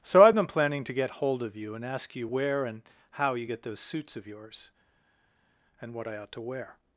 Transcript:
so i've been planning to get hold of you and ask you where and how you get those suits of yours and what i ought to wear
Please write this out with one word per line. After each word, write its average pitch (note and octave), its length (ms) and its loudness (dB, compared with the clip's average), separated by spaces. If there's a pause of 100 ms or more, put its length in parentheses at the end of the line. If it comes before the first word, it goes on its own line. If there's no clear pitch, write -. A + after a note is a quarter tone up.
so F#3 200 10
i've A3 120 10
been G#3 120 2
planning D3 380 0
to B2+ 100 -6
get B2+ 280 -2
hold C3 200 0
of G#2+ 160 -8
you G#2+ 160 -8
and A#2 100 -10
ask C3 320 -8
you B2 100 -4
where C3+ 420 0
and A2 180 -8 (280)
how C#3 220 0
you A#2+ 140 -6
get A#2 160 -6
those G#2+ 180 -8
suits - 340 -8
of G2+ 120 -12
yours G#2+ 440 -16 (1080)
and A#2 140 -12
what A2+ 140 -8
i G#2+ 80 -8
ought G#2 160 -14
to A#2 80 -12
wear B2 360 -10 (200)